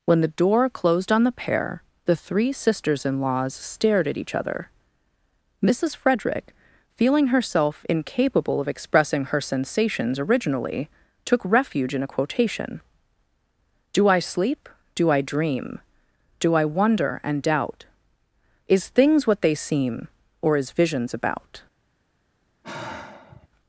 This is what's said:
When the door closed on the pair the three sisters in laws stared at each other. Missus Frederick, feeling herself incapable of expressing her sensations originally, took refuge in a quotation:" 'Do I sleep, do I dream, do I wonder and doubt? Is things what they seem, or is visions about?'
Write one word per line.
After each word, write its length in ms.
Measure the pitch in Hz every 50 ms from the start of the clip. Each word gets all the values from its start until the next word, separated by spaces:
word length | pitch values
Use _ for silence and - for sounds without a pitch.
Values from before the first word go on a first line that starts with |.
| _
When 160 | - 170 165
the 60 | 160
door 420 | 156 - - 175 190 208 233 254 262
closed 420 | _ - - 170 170 180 190 -
on 120 | 220 220 233
the 80 | 254
pair 520 | - - - - - - - - - - _ _ _ _ _
the 100 | - 175
three 360 | - - - 170 196 233 262
sisters 540 | 277 - - 226 208 - - 156 147 139 -
in 160 | 139 135 135
laws 320 | 135 131 127 131 131 135 -
stared 540 | - - - - - - 220 214 190 156
at 100 | 151 -
each 160 | 101 - - -
other. 380 | - - - - - 180 - _ _ _ _ _ _ _ _ _ _ _ _ _ _ _ _ _ _
Missus 320 | - 202 247 - - 302 -
Frederick, 640 | - _ 262 262 220 - - - - - - _ _ _ _ _ _ _ _ _
feeling 300 | - 226 254 285 302 294
herself 580 | 247 247 262 220 - - 170 147 151 147 - -
incapable 720 | - 170 160 151 - - - 262 277 - 160 143 - 139 139
of 80 | 139
expressing 580 | 147 139 - - - - 160 151 - - 143 135
her 140 | - - 147
sensations 760 | - - 139 131 135 - - 214 220 214 - - 117 117 131
originally, 720 | 135 143 175 240 262 - 151 135 123 117 - - 104 165 - _ _ _ _ _ _ _
took 160 | - 247 240 -
refuge 480 | 180 208 247 269 - - 147 127 127 -
in 80 | 127
a 60 | 135
quotation:" 760 | - - - 139 - - - 240 214 - - - - - 160 _ _ _ _ _ _ _ _ _ _ _ _ _ _ _ _ _ _ _ _ _ _ -
'Do 140 | - 202
I 100 | 202 185
sleep, 500 | 180 160 - - 180 185 247 302 _ _ - - _ _ _ _
do 160 | - 170 165
I 100 | 147 139
dream, 580 | 143 135 143 147 165 160 135 120 - - - - _ _ _ _ _ _ _ _ _ _ _ _
do 160 | - 165 165
I 100 | 156 156
wonder 560 | 151 151 180 202 226 226 190 147 139 - - -
and 200 | 147 147 143 -
doubt? 420 | 156 156 143 120 - - _ - _ _ _ _ _ _ _ _ _ _ _ _ _ _ _ _
Is 220 | - 190 190 - -
things 380 | _ 247 269 294 311 302 -
what 140 | 226 208 -
they 120 | - 160 151
seem, 540 | - - - 160 143 131 123 113 - - - _ _ _ _ _ _
or 160 | - 156 151
is 140 | 143 135 -
visions 420 | - - 170 160 156 127 120 123 -
about?' 480 | - - 104 - - _ _ - - - _ _ _ _ _ _ _ _ _ _ _ _ _ _ _ _ _ _ _ _ - - - - - - - - - - - - - - - - _ _ _ _